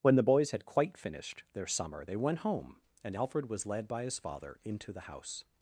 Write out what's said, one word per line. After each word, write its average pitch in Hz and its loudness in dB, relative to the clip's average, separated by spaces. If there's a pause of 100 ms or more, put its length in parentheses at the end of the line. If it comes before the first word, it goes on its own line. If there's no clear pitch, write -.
When 131 10
the 127 8
boys 139 6
had - -4
quite - 2
finished - -10 (100)
their 95 -6
summer 76 -4
they 87 -6
went 151 -2
home, 90 -4 (220)
and 196 -6
Alfred 135 -2
was 107 -4
led 107 -4
by 117 -4
his 127 -6
father 71 -10
into 107 -8
the 92 -12
house. - -12 (160)